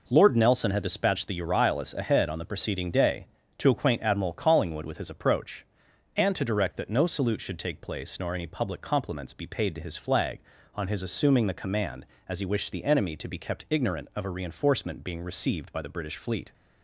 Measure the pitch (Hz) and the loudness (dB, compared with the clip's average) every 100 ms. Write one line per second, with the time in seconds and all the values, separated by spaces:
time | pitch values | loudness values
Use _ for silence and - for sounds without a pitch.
0 | _ 131 196 117 113 127 107 98 92 - | _ 8 8 8 6 6 4 2 0 0
1 | 107 98 - 87 85 95 117 73 69 - | 0 0 -2 -4 0 2 2 2 -4 -6
2 | - 139 80 80 82 101 - 92 90 127 | 2 2 2 -2 -4 -4 -2 -2 0 2
3 | 120 60 - _ _ - 139 120 139 117 | 2 0 -12 _ _ 0 2 4 2 2
4 | 110 101 90 - 160 160 90 78 76 85 | 0 0 0 0 4 4 2 -4 -6 -8
5 | 92 80 135 90 - - _ _ _ _ | -8 -2 0 0 -2 -16 _ _ _ _
6 | _ - 190 185 120 104 92 - 90 113 | _ 0 0 0 0 0 0 -2 -2 0
7 | 170 - 120 110 - 87 92 78 - 76 | 0 0 0 -2 -6 -6 -6 -6 -8 -6
8 | 67 - 90 90 85 - 107 92 - 143 | -6 -6 -4 -4 -6 -4 -4 -4 -2 -2
9 | 131 76 67 - 80 - 104 80 82 - | -2 -8 -8 -10 -10 -2 -2 -2 -8 -8
10 | - 127 76 57 _ - _ - 92 104 | 0 0 0 -6 _ -20 _ -8 -4 -4
11 | 92 - 143 131 104 90 98 104 85 64 | -4 2 4 4 2 -2 -2 -2 -2 -6
12 | - _ - 90 95 101 - 87 95 147 | -16 _ -8 -6 0 -2 -2 -4 2 2
13 | 95 78 90 87 - 104 - 156 120 80 | 2 -4 -8 -8 -6 -8 -2 0 0 -2
14 | - 107 95 90 90 - 143 135 90 69 | -6 -6 -6 -6 -8 0 2 2 -2 -8
15 | - 85 87 - 143 87 69 82 76 87 | -8 -6 -4 -2 0 -2 -4 -8 -6 -8
16 | 76 - - 107 - _ _ _ | -8 -8 -4 -6 -6 _ _ _